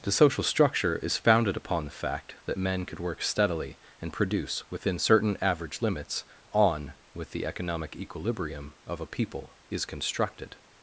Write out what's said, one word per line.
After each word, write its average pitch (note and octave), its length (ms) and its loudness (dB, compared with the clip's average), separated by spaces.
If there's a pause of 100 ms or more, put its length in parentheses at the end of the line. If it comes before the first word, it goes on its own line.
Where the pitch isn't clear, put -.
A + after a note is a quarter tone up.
The G2+ 80 -2
social C3+ 320 6
structure C#3 520 2
is E2 220 -2
founded A2+ 380 4
upon E2 300 -2
the C#2+ 60 -8
fact - 440 -6 (100)
that - 120 -2
men F#2 300 0
could E2+ 160 -10
work F2 200 -4
steadily E2+ 580 0 (220)
and D#2+ 120 -4
produce F#2+ 580 0
within F2+ 260 -2
certain G#2 440 4
average E2+ 400 -2
limits F#2 440 -2 (280)
on D#2 400 2 (200)
with E2+ 180 -8
the E2 140 -2
economic E2 520 -4
equilibrium D#2 800 -6 (120)
of E2+ 140 -6
a F#2 60 -6
people - 480 -6 (140)
is - 160 -4
constructed. - 680 -4 (280)